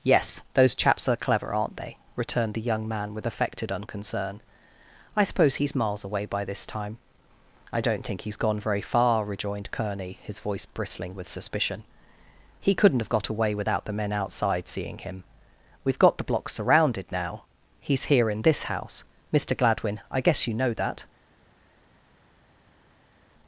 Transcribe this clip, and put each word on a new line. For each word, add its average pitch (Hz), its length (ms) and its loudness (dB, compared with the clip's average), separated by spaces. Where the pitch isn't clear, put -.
"Yes, - 380 8
those 131 200 6
chaps - 320 4
are 123 80 2
clever, - 380 -2
aren't 107 240 -2
they?" - 200 -12
returned 117 400 -2
the 113 60 -4
young 110 260 -2
man 104 260 -6
with 107 140 -6
affected - 440 -4
unconcern. 98 720 -6
"I 208 80 2
suppose 160 340 4
he's 143 180 0
miles 107 280 0
away 101 220 -4
by 101 180 -4
this 98 220 0
time." 107 320 -8
"I 117 100 -2
don't 110 220 -2
think 95 180 -6
he's 107 140 -4
gone 107 240 -2
very 104 220 -2
far," 117 440 2
rejoined 101 440 -6
Kearney, 98 540 -4
his - 160 -8
voice 101 260 -4
bristling 95 480 -4
with 92 160 -10
suspicion. - 540 -4
"He - 140 2
couldn't 139 280 4
have - 120 -2
got 110 160 0
away 110 240 0
without 101 320 -2
the 104 80 -6
men 104 180 -4
outside 98 560 -2
seeing 92 300 -2
him. 92 260 -12
We've 135 160 -2
got - 180 6
the 123 60 -6
block - 260 -2
surrounded 123 640 2
now. 90 320 -6
He's - 260 0
here 123 220 4
in 107 140 -4
this 151 220 4
house, - 400 -2
Mister - 220 4
Gladwin 110 560 0
I - 100 -2
guess - 280 2
you 113 80 -2
know 123 180 0
that." - 320 -6